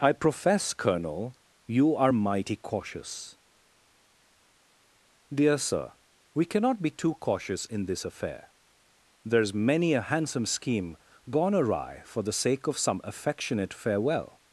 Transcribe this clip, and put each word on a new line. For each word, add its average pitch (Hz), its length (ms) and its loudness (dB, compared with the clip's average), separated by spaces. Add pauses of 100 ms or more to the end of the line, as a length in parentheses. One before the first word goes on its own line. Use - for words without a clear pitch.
"I 143 100 6
profess, 170 600 2
Colonel, 87 640 -2 (320)
you 135 280 4
are 131 160 4
mighty 101 460 0
cautious." - 840 -10 (1900)
"Dear 143 280 4
sir, 76 340 -4 (420)
we 160 120 2
cannot 220 360 0
be 156 80 0
too 165 260 -2
cautious - 500 -4
in 101 200 -4
this 90 200 -4
affair. - 480 -8 (720)
There's 110 280 2
many 147 400 2
a 123 80 2
handsome 143 440 -2
scheme 95 520 -4 (320)
gone 160 240 0
awry 80 520 0
for - 180 -4
the 101 80 0
sake 127 340 0
of 143 120 0
some 98 260 0
affectionate 107 680 -4
farewell. 107 680 -2 (140)